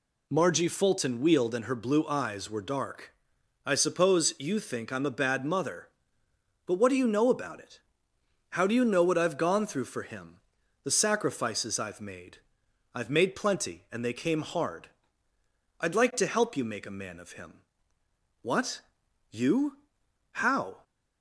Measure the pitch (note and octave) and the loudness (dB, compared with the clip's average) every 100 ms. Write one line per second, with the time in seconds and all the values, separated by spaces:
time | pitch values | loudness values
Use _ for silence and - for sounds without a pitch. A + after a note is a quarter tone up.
0 | _ _ _ C#3+ F3+ E3 E3+ - G3 F#3+ | _ _ _ 4 4 4 0 2 2 2
1 | C3+ A#2+ D#3 D3+ A#2 A#2 G#2+ B2 A#2 D3 | -2 0 4 4 4 -2 -4 -6 0 0
2 | D#3 C#3+ A#2+ G2+ F#2+ G#2+ G2 C#3 G#2+ - | 2 -2 -4 -6 -6 -8 -4 -4 -4 -10
3 | - _ _ _ _ _ - C#3 D#3+ - | -18 _ _ _ _ _ -2 0 0 4
4 | F#3 F3+ D3 - C#3 G#3+ - A#2+ A2+ C3 | 4 4 2 -2 -4 -4 -4 -8 -6 -4
5 | C#3+ A#2+ C3 C3 C#3 F#3 C3 F2 - _ | -4 0 0 0 0 -2 -2 -10 -16 _
6 | _ _ _ _ _ _ - F3+ B3 C4 | _ _ _ _ _ _ -4 2 4 4
7 | B3 G#3 B3 A3 F3+ D3+ - - _ _ | 2 4 4 2 -2 -14 -20 -20 _ _
8 | _ _ _ _ _ - F#3+ A#3+ A#3+ F#3 | _ _ _ _ _ 0 2 4 4 4
9 | F3 E3+ E3 D3 E3 G3+ G#3+ C#3 A#2+ A#2+ | 4 4 2 2 2 2 0 -4 -6 -8
10 | G2+ G#2 E2+ F2 _ _ _ _ C#3+ - | -10 -12 -14 -20 _ _ _ _ 0 2
11 | G#3+ G#3 D3+ - A#2+ G#2 A2+ A2+ G#2+ - | 2 2 -2 -2 -4 -2 -4 -4 -6 -10
12 | G2+ F#2 F#2 - _ _ _ _ _ B2 | -14 -14 -18 -20 _ _ _ _ _ -8
13 | A2+ D3+ F#3+ - G#3 F#3+ - E2+ _ A#2 | 0 2 2 2 -2 0 -4 -8 _ -6
14 | A#2+ A#2+ E3 D#3 C3+ F3 B2+ E2 - _ | -4 -4 -2 -2 -2 -4 -4 -6 -18 _
15 | _ _ _ _ _ _ _ _ E3+ F#3 | _ _ _ _ _ _ _ _ -2 2
16 | B3 B3 F3 A3+ A#3 C#3+ A2+ G2+ G#2+ G2 | 2 2 0 2 0 0 -4 -6 -10 -10
17 | F#2+ F2 F2 - E2 - _ _ _ _ | -12 -12 -16 -16 -16 -18 _ _ _ _
18 | _ _ _ _ A2+ E3+ B3+ - _ _ | _ _ _ _ 0 0 0 -8 _ _
19 | _ _ _ G#2 B2+ A#3 C#4+ - _ _ | _ _ _ 0 2 4 0 -6 _ _
20 | _ _ _ - A3+ C4+ F#2+ - _ _ | _ _ _ -2 0 0 -4 -12 _ _
21 | _ _ | _ _